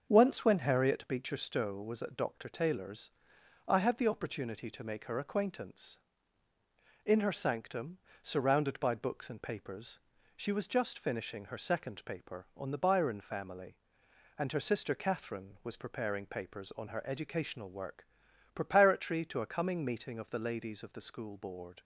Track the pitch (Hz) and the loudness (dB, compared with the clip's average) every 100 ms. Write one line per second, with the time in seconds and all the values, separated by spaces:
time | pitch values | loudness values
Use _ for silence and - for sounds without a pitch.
0 | _ 208 254 - 233 190 131 127 131 - | _ 10 10 6 4 4 4 4 4 2
1 | - 127 - 139 - 139 107 98 107 117 | -2 -4 -2 -6 -2 -2 -2 -4 -6 -6
2 | - 127 - - 120 - 165 120 92 110 | -8 -2 -4 -4 -14 0 0 0 -4 -10
3 | - _ _ - - _ - 190 208 233 | -12 _ _ -20 -20 _ 2 4 4 4
4 | 226 - 151 - 120 107 117 - 110 107 | 0 2 -4 -4 -4 -4 -8 -8 -6 -6
5 | - 120 143 208 202 - 98 - - - | -4 -4 0 -2 -2 -6 -12 -12 -18 -18
6 | _ _ _ _ _ _ _ _ _ _ | _ _ _ _ _ _ _ _ _ _
7 | - 214 202 - 151 113 - 120 135 185 | 4 4 4 2 0 0 -4 -6 -6 -12
8 | _ - - 147 131 143 139 - 131 117 | _ -14 -2 2 6 4 4 2 0 2
9 | 131 - - 113 - 110 - 98 120 - | -4 -6 -10 -10 -6 -8 -8 -10 -12 -18
10 | _ _ _ - - 202 190 247 240 - | _ _ _ -6 -2 -2 2 0 0 -2
11 | 156 117 - 110 98 113 - 175 - 98 | -2 -2 -4 -8 -8 -8 0 0 -2 -10
12 | - 95 - 90 90 - 135 139 180 190 | -10 -10 -8 -12 -12 -8 -6 2 4 4
13 | 147 104 - 101 95 92 92 - _ _ | 2 -2 -6 -6 -6 -10 -12 -16 _ _
14 | _ _ _ - 139 151 - 208 - 135 | _ _ _ -6 -2 -2 0 -2 0 -2
15 | 190 185 - 98 95 101 120 - 123 - | 0 -2 -4 -10 -10 -10 -10 -8 -10 -4
16 | 110 101 101 113 95 101 95 - 107 110 | -2 -2 -4 -8 -8 -10 -10 -10 -6 -6
17 | - 131 156 170 - - 98 95 92 - | -4 -6 -4 -4 -4 -8 -10 -8 -8 -10
18 | _ _ _ _ _ - 160 196 196 185 | _ _ _ _ _ -8 4 8 8 6
19 | - 165 160 - 110 - 180 180 135 117 | -2 -4 -2 -4 -2 -2 -2 -2 -2 -4
20 | - 113 110 117 117 117 113 107 104 120 | -6 -8 -6 -4 -2 -4 -6 -8 -10 -10
21 | - - 110 101 101 90 87 90 | -10 -10 -10 -8 -8 -8 -10 -14